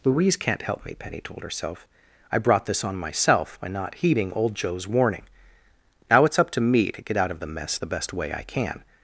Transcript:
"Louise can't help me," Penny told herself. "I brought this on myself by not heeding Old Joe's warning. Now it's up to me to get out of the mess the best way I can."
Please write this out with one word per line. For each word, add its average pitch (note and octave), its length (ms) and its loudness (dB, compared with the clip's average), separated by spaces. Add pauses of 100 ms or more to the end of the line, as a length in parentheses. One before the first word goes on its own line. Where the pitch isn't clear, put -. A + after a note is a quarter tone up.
"Louise E3 340 2
can't - 260 -4
help - 220 -6
me," - 100 -10
Penny - 260 -10
told - 220 -12
herself. E2+ 420 -8 (460)
"I - 60 0
brought G#2+ 280 4
this - 180 -2
on G2 120 -4
myself F2 640 0
by - 60 -8
not F#2+ 280 -6
heeding A#2 380 0
Old A2 220 0
Joe's F2+ 320 -4
warning. A2+ 360 2 (840)
Now B2+ 160 8
it's D3+ 140 2
up E3 120 2
to B2 100 0
me A#2 300 4
to - 100 -14
get G#2 160 -4
out F#2 140 0
of D#2+ 80 -8
the E2 60 -8
mess D#2 320 -6
the E2+ 100 -6
best E2+ 280 -6
way D#2 200 -4
I D#2 100 -8
can." - 400 -6 (200)